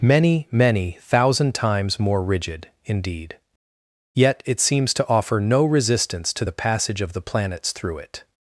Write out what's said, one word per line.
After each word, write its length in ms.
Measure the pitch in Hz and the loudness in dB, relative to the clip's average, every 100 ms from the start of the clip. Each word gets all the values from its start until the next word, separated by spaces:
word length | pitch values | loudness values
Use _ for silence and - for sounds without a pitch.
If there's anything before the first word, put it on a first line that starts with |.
Many, 440 | 120 147 170 165 - | 6 4 4 2 0
many 480 | 117 123 107 90 - | 2 4 2 -2 -8
thousand 540 | - 120 131 131 143 | 0 2 4 2 0
times 460 | - 113 101 98 - | 0 0 0 -2 -2
more 240 | 101 101 | 0 0
rigid, 460 | 92 95 85 80 - _ | 0 -2 -2 -12 -16 _
indeed. 500 | - 104 92 82 80 - _ _ _ _ _ _ _ | -6 -4 -4 -8 -12 -18 _ _ _ _ _ _ _
Yet 260 | - 131 - - | 2 2 2 -4
it 120 | 120 | -2
seems 360 | - 139 131 | 0 0 0
to 120 | - - | -2 2
offer 320 | 113 - 110 | 2 2 0
no 240 | 104 131 | 2 2
resistance 720 | 156 151 113 120 - 87 85 | 4 2 2 0 -2 -6 -6
to 120 | - | -4
the 100 | 95 | -6
passage 480 | - 113 110 - 101 | -4 -2 -2 -2 -4
of 140 | 95 | -6
the 80 | 92 | -8
planets 500 | - 113 98 90 - | -4 -4 -4 -6 -10
through 260 | - 92 78 | -6 -8 -8
it. 240 | 78 - _ _ | -12 -18 _ _